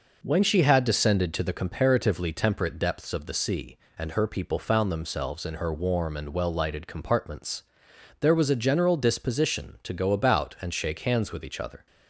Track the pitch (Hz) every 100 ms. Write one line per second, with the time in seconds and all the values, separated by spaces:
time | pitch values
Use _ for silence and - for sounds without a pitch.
0 | _ _ - 165 202 196 143 135 123 -
1 | 113 101 87 - 90 - 92 - 131 127
2 | 110 87 87 80 110 101 85 82 87 -
3 | - 87 - - - 87 67 - _ -
4 | 80 110 107 - 87 85 - 110 104 80
5 | 80 - 67 78 82 78 85 76 90 90
6 | 82 76 73 80 87 82 78 76 - 80
7 | - 117 - 76 - - _ _ _ -
8 | - - 151 165 143 127 120 156 175 165
9 | 117 - - 120 156 - - - - 87
10 | 92 101 127 90 69 - 87 - 78 80
11 | 123 120 104 80 71 - 58 - _ _